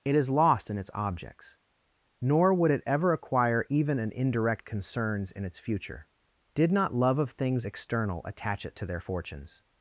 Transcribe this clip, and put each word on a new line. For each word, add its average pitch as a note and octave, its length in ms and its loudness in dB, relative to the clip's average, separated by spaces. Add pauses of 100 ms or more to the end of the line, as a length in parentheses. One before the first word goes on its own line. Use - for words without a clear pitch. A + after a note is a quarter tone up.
It C#3+ 120 0
is C#3 140 2
lost D3 400 4
in G#2+ 80 -2
its F#2+ 160 -6
objects; F#2 640 -6 (640)
nor D#3+ 320 4
would E3 180 4
it C#3 140 0
ever D#3 280 2
acquire A#2+ 560 2
even D3 300 2
an A2 120 -2
indirect A#2 540 0
concerns G#2 640 -4
in G2 140 -8
its F2+ 140 -8
future, F2+ 480 -6 (460)
did D#3+ 180 2
not G3 220 0
love B2+ 260 2
of D3 120 -2
things B2+ 340 -2
external G#2 600 -2
attach G2+ 400 -6
it - 100 -10
to G2+ 100 -8
their F2 140 -4
fortunes. E2 680 -8 (180)